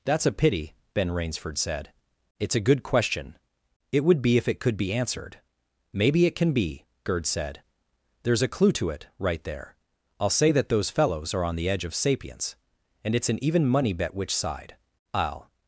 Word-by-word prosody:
"That's 155 +3 +1
a 150 - +5
pity," 80 - +1 0.2
Ben 95 -4 +1
Rainsford 85 -3 -4
said. - - -3 0.5
"It's - - -1
a 120 - +2
good 130 +4 +4
question." - - 0 0.5
"It 145 +2 +2
would 175 -5 +6
be 120 -1 +5
if 120 - -1
it - - -1
could 125 -5 +1
be 100 -2 -2
answered." 125 -1 -4 0.5
"Maybe 140 - +4
it 170 - +1
can 170 -2 +2
be," 85 - -2 0.2
Gerd 85 -2 -2
said. 75 -2 -2 0.6
"There's 120 +1 +2
a 130 - +3
clue 200 +7 +4
to - - -1
it, 75 - -12
right - - -2
there. - - -10 0.4
I'll 100 - 0
say 155 +10 +5
that 130 -5 +2
those 110 -6 +2
fellows 75 -1 0
are 95 -2 0
on 85 -1 -3
the 85 +3 -2
edge 95 -2 -1
of 85 -1 -7
sapience, 135 -2 -1 0.5
and 110 - -2
it's 120 0 +1
an 115 +2 -1
even 160 +2 +3
money 130 -3 +3
bet 95 +1 -4
which 95 -1 -3
side." - - -3 0.4
"I'll - - -3
115 Hz, 195 wpm, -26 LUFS, 90-140 Hz, 0.6 s, would